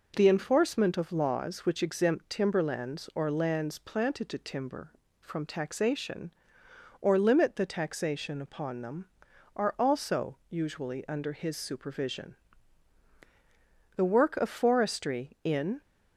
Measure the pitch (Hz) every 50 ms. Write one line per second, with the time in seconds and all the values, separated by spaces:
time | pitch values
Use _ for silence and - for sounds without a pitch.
0 | _ _ - - 202 196 190 196 - - 254 294 339 - - - 208 180 180 180
1 | 165 - 180 160 151 135 123 123 - - 180 - - 175 165 - 180 160 - -
2 | 175 170 160 - _ _ - - 202 202 190 190 160 151 131 120 123 123 143 165
3 | - - _ - 156 151 147 156 165 165 160 156 156 151 - - _ - - 220
4 | 226 262 285 - - - - 135 _ - - 139 135 131 - - - 156 _ _
5 | _ _ _ _ _ - - 160 151 - - 170 151 - - - 214 226 285 -
6 | - - - - - 170 _ _ _ _ _ _ _ - - - - - - -
7 | - 202 196 190 202 220 247 320 330 - - - 190 185 - 185 160 151 - -
8 | 180 156 147 139 - - 147 139 139 - - - 156 131 123 123 120 117 139 170
9 | 190 _ _ _ - _ _ - - _ _ - 208 208 - - 240 269 294 285
10 | - - 180 135 117 - 131 _ _ _ - 165 160 156 - - 139 127 127 135
11 | - - 151 147 147 151 147 - - 160 147 - - - 139 - - 143 - -
12 | 139 127 - - - 135 - _ _ _ _ - _ _ _ _ _ _ _ _
13 | _ _ _ _ - _ _ _ _ _ _ _ _ _ _ _ _ _ _ -
14 | 185 180 196 233 294 302 - - 233 - - - - 240 247 247 220 190 - -
15 | - 156 131 120 131 139 - _ _ 160 156 139 143 180 247 285 _ _ _ _
16 | _ _ _